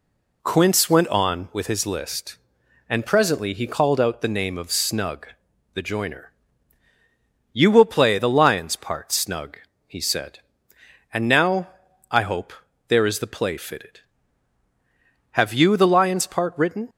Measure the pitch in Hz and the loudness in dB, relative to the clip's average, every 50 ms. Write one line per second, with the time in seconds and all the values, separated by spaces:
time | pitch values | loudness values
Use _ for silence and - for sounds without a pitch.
0 | _ _ _ _ _ _ _ _ _ - - 160 175 190 185 - - - 165 165 | _ _ _ _ _ _ _ _ _ 0 2 4 4 4 4 0 2 4 4 2
1 | 170 - - 101 95 92 87 87 92 - - 104 92 - 113 101 - 104 92 78 | 4 2 0 0 0 0 -2 -6 -8 -8 -8 -8 -6 -4 -6 -4 -4 -6 -6 -6
2 | 69 - - - _ - - _ _ _ _ _ _ _ _ _ _ _ 117 113 | -8 -8 -10 -12 _ -14 -20 _ _ _ _ _ _ _ _ _ _ _ -6 -4
3 | 113 - - 214 214 175 151 - 104 98 98 95 120 117 - - 151 143 143 131 | -2 0 2 2 2 2 -2 -4 -4 -6 -6 -6 -8 -6 -2 0 0 2 2 2
4 | 123 117 117 - - 113 107 101 95 95 92 87 85 - - - - - 113 107 | 2 0 0 -4 -4 -4 -2 -2 -4 -4 -6 -8 -8 -6 -4 -4 -4 -4 -4 -4
5 | 101 85 73 71 - - - _ _ _ _ _ _ _ _ 95 87 85 104 104 | -4 -4 -6 -10 -14 -20 -20 _ _ _ _ _ _ _ _ -10 -8 -6 -6 -6
6 | 101 90 - - - - _ _ _ _ _ _ _ _ _ _ _ _ _ _ | -6 -8 -10 -14 -20 -20 _ _ _ _ _ _ _ _ _ _ _ _ _ _
7 | _ _ _ _ _ _ _ _ _ _ _ 110 151 208 208 226 226 226 - 156 | _ _ _ _ _ _ _ _ _ _ _ 2 2 6 8 6 6 6 4 2
8 | 135 113 104 98 117 123 123 143 156 143 110 90 82 80 - - - - 82 76 | 4 4 4 2 0 2 4 4 4 4 4 0 -4 -8 -10 -10 -8 -10 -10 -10
9 | - - - - - - 90 80 73 71 - - - _ _ _ _ _ - 92 | -6 -6 -6 -6 -4 -6 -8 -10 -10 -14 -18 -20 -20 _ _ _ _ _ -12 -8
10 | - - - 78 71 - - - _ _ _ _ _ _ _ _ - _ _ _ | -6 -6 -6 -6 -8 -12 -18 -20 _ _ _ _ _ _ _ _ -20 _ _ _
11 | _ _ - 113 117 117 131 147 165 185 185 185 175 - - _ _ _ _ _ | _ _ -6 -4 0 4 4 4 4 2 0 -4 -6 -8 -18 _ _ _ _ _
12 | _ _ - 120 107 98 98 87 - - - - _ _ _ _ _ _ 120 117 | _ _ 0 0 0 0 -4 -6 -6 -10 -20 -20 _ _ _ _ _ _ 2 2
13 | 110 104 104 - - - - - 113 98 82 73 - - - - - - _ - | 2 0 -2 -4 -8 -10 -8 -6 -6 -6 -6 -8 -10 -14 -14 -14 -16 -20 _ -20
14 | _ _ _ _ _ _ _ _ _ _ _ _ _ _ _ _ _ _ _ _ | _ _ _ _ _ _ _ _ _ _ _ _ _ _ _ _ _ _ _ _
15 | _ _ _ _ _ _ _ - 113 104 113 123 156 190 208 190 196 180 180 180 | _ _ _ _ _ _ _ -2 -2 0 2 2 4 4 4 4 2 4 4 2
16 | 190 185 185 185 - - - - 175 170 - 156 156 175 - 208 226 247 _ | 2 2 -2 -4 -6 -4 -4 -4 -4 -4 -2 -2 -2 -2 -2 -8 -10 -10 _